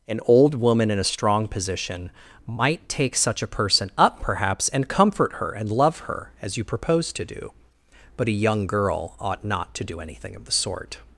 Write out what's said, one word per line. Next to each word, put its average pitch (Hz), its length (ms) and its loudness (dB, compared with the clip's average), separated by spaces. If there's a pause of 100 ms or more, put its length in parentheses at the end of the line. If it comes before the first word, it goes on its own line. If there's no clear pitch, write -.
An 110 180 -4
old 139 300 8
woman 113 340 4
in 101 100 0
a 95 40 0
strong 107 440 0
position 90 640 -6 (360)
might 127 420 -2
take 135 260 -2
such - 280 0
a - 40 -4
person - 500 0
up, - 260 4
perhaps, 98 480 -2
and 135 180 -2
comfort 196 460 2
her - 180 -6
and 110 200 -6
love 139 300 2
her - 300 -10 (100)
as 104 160 -6
you 113 60 -4
propose 165 500 -2
to 107 120 -6
do, - 260 -12 (640)
but 123 120 -2
a 113 40 2
young 107 340 2
girl 90 540 -2
ought 95 240 -4
not 101 320 -4
to - 80 -6
do 85 160 -8
anything 80 360 -14
of - 100 -16
the - 60 -4
sort." - 480 -4 (180)